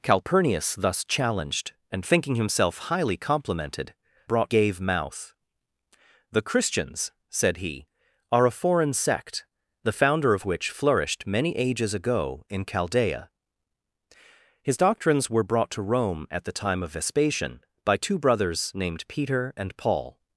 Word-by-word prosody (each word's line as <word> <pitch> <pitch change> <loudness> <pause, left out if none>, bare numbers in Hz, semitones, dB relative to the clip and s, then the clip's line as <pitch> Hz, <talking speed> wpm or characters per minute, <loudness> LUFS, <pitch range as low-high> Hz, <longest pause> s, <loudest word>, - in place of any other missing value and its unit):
Calpurnius, 165 - +3
thus - - 0
challenged, 70 -2 -1 0.2
and 95 0 -5
thinking 155 - +3
himself 105 -6 +2
highly 170 -1 0
complimented, 100 - -3 0.3
brought 115 0 +1
gave 105 -4 +3
mouth: 95 -1 -3 1.0
"The - - +3
Christians," - - 0 0.2
said 85 - +1
he," 75 -6 -7 0.5
are 120 +1 +7
a 125 - +1
foreign 170 -5 +2
sect, - - 0 0.4
the - - +1
founder 145 +1 +4
of 100 - -1
which - - -1
flourished - - +1
many 125 - 0
ages 120 -4 0
ago 105 - -2
in 95 -1 -5
Chaldea. 100 +7 -1 1.3
His 135 - 0
doctrines 170 - +4
were 115 -1 +2
brought 115 +1 +1
to 105 - -4
Rome 100 -7 -1
at - - -5
the - - -5
time 95 -2 -1
of 85 -4 -7
Vespasian 80 - 0 0.2
by - - +4
two 200 -2 -1
brothers 110 - +2
named 90 -4 -5
Peter 135 -3 -2
and 100 -2 -7
Paul. - - -2
115 Hz, 140 wpm, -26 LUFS, 95-140 Hz, 1.3 s, are